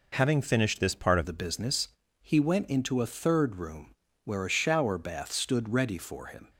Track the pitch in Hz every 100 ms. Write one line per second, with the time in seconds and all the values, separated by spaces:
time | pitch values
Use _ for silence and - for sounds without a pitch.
0 | _ - 131 151 - 117 107 - 95 -
1 | - 90 82 82 90 - 113 - - _
2 | _ _ - 156 147 190 196 135 127 127
3 | 117 - 165 165 139 95 82 78 76 _
4 | _ _ - 101 92 - - 160 123 90
5 | 87 78 71 - - 123 110 127 127 90
6 | - - - - -